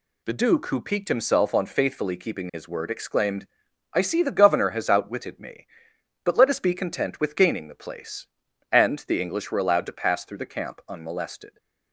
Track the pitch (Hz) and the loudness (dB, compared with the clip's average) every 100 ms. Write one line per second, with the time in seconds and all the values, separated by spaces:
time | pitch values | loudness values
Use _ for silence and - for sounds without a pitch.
0 | _ _ - 120 247 156 - 135 - 104 | _ _ -8 0 4 4 2 -4 -2 -6
1 | 101 123 - 95 104 107 95 - 135 - | -2 -2 2 2 4 2 0 0 -2 -2
2 | 98 90 113 101 90 85 80 85 85 113 | -4 -4 -6 -8 -8 -10 -8 -6 -6 -8
3 | - 127 101 98 98 _ _ _ _ 180 | -2 0 0 -2 -10 _ _ _ _ -2
4 | 190 330 311 185 202 147 98 104 110 101 | 0 0 0 6 6 6 0 -2 2 2
5 | - 120 95 - 64 - _ - _ _ | 2 -8 -10 -12 -16 -16 _ -20 _ _
6 | _ _ - - 262 269 185 180 180 - | _ _ 0 4 4 4 0 0 -6 -2
7 | 98 - 147 - 185 101 78 73 - - | -4 -2 -4 2 2 2 -8 -14 -12 -12
8 | - - - _ _ _ _ 120 107 143 | -12 -16 -16 _ _ _ _ 4 4 0
9 | - 101 90 98 - 107 92 87 92 - | -2 -2 0 -4 -4 -2 2 0 0 -4
10 | 98 90 - 101 131 - 78 - - 90 | -2 -2 -4 -10 -8 -6 -8 -10 -14 -12
11 | 80 87 82 - - _ _ _ _ | -8 -6 -8 -10 -18 _ _ _ _